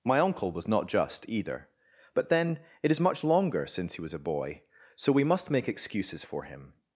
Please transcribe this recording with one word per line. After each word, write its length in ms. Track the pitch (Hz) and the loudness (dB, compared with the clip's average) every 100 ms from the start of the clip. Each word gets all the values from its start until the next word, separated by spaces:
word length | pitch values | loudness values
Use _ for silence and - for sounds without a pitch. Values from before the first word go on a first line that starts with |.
My 160 | 120 135 | 2 2
uncle 320 | 185 - 92 | 2 0 -4
was 160 | 82 98 | -4 0
not 200 | 107 - | 0 2
just 380 | 104 71 - - | 2 0 -4 -6
either, 400 | 110 80 65 - _ _ _ - | -4 -4 -8 -12 _ _ _ -2
but 160 | - - | -2 2
then 300 | 165 170 160 - - | 2 2 -2 -8 -2
it 100 | 151 | 2
is 80 | 156 | 4
much 240 | 180 - | 2 2
longer 440 | 151 170 190 92 69 | 2 2 2 -2 -2
since 260 | - 87 | -4 -6
he 80 | - | -6
was 120 | 80 | -8
a 60 | 80 | -6
boy, 440 | 73 76 69 76 _ _ - | -4 -4 -4 -10 _ _ -20
so 160 | - - | -2 2
we 120 | 139 | 4
must 260 | 143 185 - | 4 0 2
make 180 | 139 120 | 0 0
excuses 560 | - - 104 - 82 | -6 -4 -4 -4 -8
for 200 | - 73 | -8 -10
him. 300 | 65 69 67 _ _ | -10 -16 -18 _ _